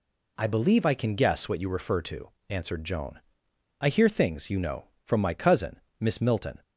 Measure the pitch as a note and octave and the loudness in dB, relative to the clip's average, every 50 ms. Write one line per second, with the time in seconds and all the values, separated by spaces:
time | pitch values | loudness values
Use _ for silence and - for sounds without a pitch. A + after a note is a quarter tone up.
0 | _ _ _ _ _ _ _ - A2 A2 G#2 A2 A#2 F3+ A3 A#3 - D#3+ C3+ - | _ _ _ _ _ _ _ -4 -2 0 0 2 2 4 4 4 4 2 0 0
1 | - A2 G#2 G2 C3 G#2+ - - - - G#2 D#2+ F#2+ F#2+ F#2 F#2 - - G#2 F2 | -2 -4 0 2 2 2 2 0 -2 -2 -2 -4 -2 -4 -4 -4 -2 -2 -2 -2
2 | D#2+ - - C2+ D2 - _ _ _ _ G2+ F#2 E2+ - F2+ D#2+ D#2+ F2 F#2 D#2+ | -2 -6 -10 -10 -12 -14 _ _ _ _ -8 -6 -4 -6 -6 -6 -4 -4 -4 -4
3 | C#2+ - - - _ _ _ _ _ _ _ _ _ _ _ _ - C#3+ - - | -6 -8 -12 -16 _ _ _ _ _ _ _ _ _ _ _ _ -2 0 4 4
4 | A3+ G#3+ - - D#3 F#2 D#2+ D2 - - G2 F#2+ F2+ D2+ C#2 - - _ _ _ | 4 4 4 2 0 0 0 -6 -6 -4 -2 -2 -2 -2 -4 -8 -10 _ _ _
5 | _ - A#2+ G#2+ G2 F2+ E2+ - - F3 F3+ - E2+ - - - _ _ _ _ | _ -2 0 0 2 0 -2 2 4 4 4 4 2 -6 -10 -16 _ _ _ _
6 | A2 A2+ - - A#2 B2 A#2 G2+ - D#2 - - _ _ _ | 0 0 0 2 2 0 0 0 -2 -8 -12 -12 _ _ _